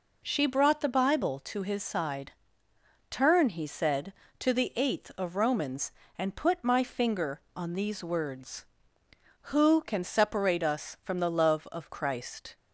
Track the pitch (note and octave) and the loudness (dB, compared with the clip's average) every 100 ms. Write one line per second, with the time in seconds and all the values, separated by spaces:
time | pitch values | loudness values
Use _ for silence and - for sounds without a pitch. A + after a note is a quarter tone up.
0 | _ _ - - C#4+ C4 C#4+ D4 C#4 B3+ | _ _ -6 0 0 4 2 2 0 2
1 | B3+ D4+ F3+ C#3 - G#3 F#3+ G3+ - F#3+ | 2 2 0 -4 -6 -6 -4 -4 -4 -4
2 | D#3+ C#3 C#3 _ _ _ _ _ _ _ | -2 -4 -8 _ _ _ _ _ _ _
3 | _ - C#4 F4+ C4+ E3 D3+ - D#3+ C#3+ | _ 2 4 6 4 0 -8 0 0 0
4 | F3 - _ _ C4 B3 B3 - C#4 F#3+ | -4 -18 _ _ 0 0 0 0 -2 -2
5 | - - F3+ F#3 A#3 A#3+ C#3 C3+ - _ | -8 -8 -4 0 2 2 -2 -4 -8 _
6 | _ - F#3+ - D#4+ F4+ A#3+ B3 B3+ - | _ -6 -6 0 0 2 2 0 0 -2
7 | A#3+ G3 D3+ C#3+ _ - E3+ F3+ G#3 G3+ | -2 0 -2 -6 _ -8 -6 -4 -4 -6
8 | E3 E3+ D3+ C3 C3 - - _ _ _ | -4 -2 -2 -6 -12 -16 -18 _ _ _
9 | _ _ _ _ - D4 D4+ D#4+ - G3 | _ _ _ _ -2 4 6 4 2 -4
10 | F3+ - G#3+ G#3+ G3 F3 E3 D3+ - - | 0 0 0 2 0 2 0 -2 -8 -14
11 | - F3+ F3 E3 D#3+ D#3 - E3+ - - | -6 -2 0 4 4 2 -2 -12 -12 -4
12 | C#3+ B2 - - - - _ | -4 -4 -8 -14 -16 -20 _